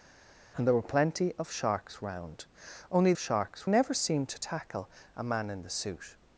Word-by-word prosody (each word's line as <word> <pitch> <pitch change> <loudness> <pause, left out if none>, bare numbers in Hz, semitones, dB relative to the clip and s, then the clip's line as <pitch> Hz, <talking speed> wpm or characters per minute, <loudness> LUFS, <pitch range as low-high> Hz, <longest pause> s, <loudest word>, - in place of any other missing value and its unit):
And 125 - 0
there 125 - +7
were 115 - +1
plenty 160 +5 +3
of 160 0 -6
sharks 105 -4 -2
'round, 90 -6 -9 0.4
only 180 0 +6
sharks 105 - -2
never 255 +7 +5
seemed 145 - +1
to - - -6
tackle - - -6 0.3
a 120 - -6
man 110 -3 -2
in 95 -3 -8
the 90 - -15
suit." - - -5
120 Hz, 170 wpm, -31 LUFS, 100-165 Hz, 0.4 s, there